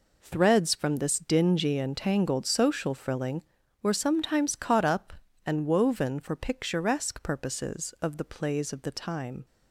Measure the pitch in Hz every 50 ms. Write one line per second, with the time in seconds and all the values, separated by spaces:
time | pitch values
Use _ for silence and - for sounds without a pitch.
0 | _ _ _ _ _ - - 156 175 202 233 220 170 160 - _ - 151 147 -
1 | 139 143 - - - - 160 160 170 180 180 165 156 147 143 139 135 131 143 -
2 | - 196 196 202 185 151 135 131 131 - - - 233 285 294 - - 147 135 -
3 | - - 131 127 127 127 139 165 - _ _ _ _ _ _ _ - 202 208 -
4 | - 285 311 330 311 - 311 302 294 285 - - - - 240 226 - 151 160 185
5 | - - - - _ _ _ _ _ 156 156 151 151 147 165 180 226 269 247 -
6 | 143 127 135 151 - - 156 - - - 254 _ - - - 170 165 208 262 302
7 | - - - - - - 147 - - 135 - - - - - - - - - _
8 | - 160 151 151 156 _ - - 156 147 147 147 147 - - 131 - 160 - -
9 | - 170 170 156 131 123 131 139 135 _ _ _ _ _